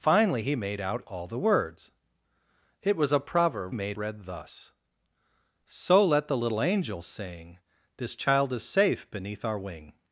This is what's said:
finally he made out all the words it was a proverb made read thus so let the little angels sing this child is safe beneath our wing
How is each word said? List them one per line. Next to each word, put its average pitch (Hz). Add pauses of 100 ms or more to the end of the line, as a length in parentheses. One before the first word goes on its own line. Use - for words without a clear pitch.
finally 170
he 131
made 101
out 98
all 87
the 104
words 139 (880)
it 202
was 147
a 143
proverb 131
made 101
read 104
thus - (960)
so 196
let 147
the 135
little 117
angels 135
sing 87 (380)
this 117
child 135
is 113
safe -
beneath 101
our 110
wing 82 (180)